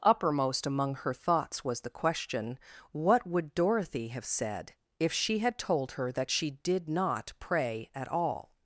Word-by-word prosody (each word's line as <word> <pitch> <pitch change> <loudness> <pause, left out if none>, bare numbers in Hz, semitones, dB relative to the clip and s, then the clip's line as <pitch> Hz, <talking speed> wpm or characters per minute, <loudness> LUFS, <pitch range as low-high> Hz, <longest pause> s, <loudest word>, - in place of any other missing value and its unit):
Uppermost 145 - +4
among 140 -1 0
her 130 -1 -2
thoughts 165 +5 +1
was 120 -3 -2
the 120 - -8
question, 125 -6 -2 0.3
What 195 +11 +4
would 175 -4 -1
Dorothy 175 - +1
have 120 -2 -8
said 105 -1 -2 0.3
if 165 0 +2
she 220 +5 +2
had 245 +1 +1
told 135 -4 0
her 125 -2 -2
that 130 +1 -2
she 155 -2 +2
did 175 +5 -1
not 185 +4 -1
pray 115 -10 -1
at 130 -2 -7
all? 165 -2 -2
150 Hz, 165 wpm, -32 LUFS, 130-175 Hz, 0.3 s, Uppermost